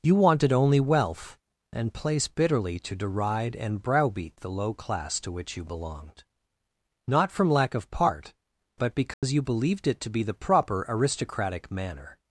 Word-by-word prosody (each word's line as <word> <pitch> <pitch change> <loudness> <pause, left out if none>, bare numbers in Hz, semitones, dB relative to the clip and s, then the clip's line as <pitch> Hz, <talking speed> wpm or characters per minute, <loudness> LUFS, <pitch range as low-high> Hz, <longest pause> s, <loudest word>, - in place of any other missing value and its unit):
You 170 +4 +6
wanted 160 -8 +6
only 140 +2 +6
wealth 140 - +1 0.3
and 115 -2 -4
place 150 +3 0
bitterly 120 - 0
to 100 - -8
deride 105 +4 -2
and 105 -3 -5
browbeat 125 - +1
the - - -10
low 100 +4 -3
class 95 - -4
to - - -9
which 90 0 -8
you 90 - -8
belonged 80 -2 -11 0.8
not 155 +9 +4
from 195 -4 +3
lack 135 -3 +3
of 120 - -5
part - - 0 0.5
but 120 -1 -1
because 135 0 -2
you 145 0 +2
believed 135 - -1
it 135 - +1
to - - -5
be 115 0 -1
the 110 0 -4
proper 100 - +2
aristocratic 110 -7 -2
manner. 95 -7 -9
115 Hz, 165 wpm, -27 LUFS, 95-140 Hz, 0.8 s, You